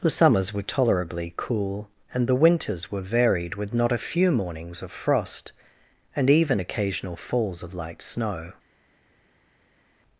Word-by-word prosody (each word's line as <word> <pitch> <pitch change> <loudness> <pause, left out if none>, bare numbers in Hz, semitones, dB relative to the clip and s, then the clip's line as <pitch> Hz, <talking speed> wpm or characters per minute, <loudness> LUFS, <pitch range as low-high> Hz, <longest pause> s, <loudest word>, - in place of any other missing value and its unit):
The - - +3
summers 95 +1 +5
were 100 -1 -4
tolerably 90 -8 0
cool, 105 -2 -3 0.2
and 125 -1 0
the 130 +1 +3
winters 145 - +3
were 100 -1 -3
varied 95 -4 +1
with 105 +1 -6
not 120 0 +2
a 120 - +1
few 180 +1 +2
mornings 85 - -3
of - - -9
frost, - - -1 0.6
and 135 -3 +1
even 145 -5 +5
occasional 95 -2 -3
falls 105 -8 -2
of 90 +1 -11
light 85 -1 -8
snow. 100 -8 -2
100 Hz, 140 wpm, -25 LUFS, 90-120 Hz, 0.6 s, summers